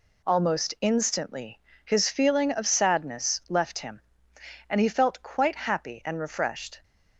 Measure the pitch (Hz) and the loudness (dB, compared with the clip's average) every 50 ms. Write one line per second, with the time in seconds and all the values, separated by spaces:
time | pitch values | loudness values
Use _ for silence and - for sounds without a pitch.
0 | _ _ _ _ _ - 180 180 175 170 160 156 - - - _ - 214 226 233 | _ _ _ _ _ 2 2 4 4 2 2 0 -2 -6 -4 _ 0 2 2 2
1 | 226 - - 180 156 - - 135 123 110 113 _ _ _ - _ _ - 220 214 | 0 0 -4 -4 -6 -6 -10 -12 -12 -12 -16 _ _ _ -20 _ _ 0 2 2
2 | 208 - - - 269 277 285 285 285 285 - 220 220 - - - 208 190 180 160 | 2 0 0 2 4 4 4 4 2 0 0 -2 -2 0 2 4 4 4 4 2
3 | 156 139 117 120 - - - - _ - 175 175 165 - - - - 120 107 107 | 0 -4 -8 -6 -4 -4 -4 -6 _ 0 0 0 0 0 -6 -10 -10 -10 -12 -14
4 | _ _ _ _ _ _ _ - - - - - - _ 208 208 214 220 - - | _ _ _ _ _ _ _ -20 -20 -20 -20 -20 -8 _ 2 2 2 2 4 4
5 | 262 254 - - - - - - 269 320 320 - - 233 208 175 _ 135 117 113 | 2 2 2 -4 -16 -8 0 2 2 2 0 -2 -2 -2 -2 -2 _ -10 -14 -8
6 | _ 156 160 165 156 147 - - 156 120 113 - - - - - _ _ _ _ | _ -6 -4 -4 -6 -6 -2 -2 -2 -2 -2 -8 -12 -14 -16 -18 _ _ _ _
7 | _ _ _ | _ _ _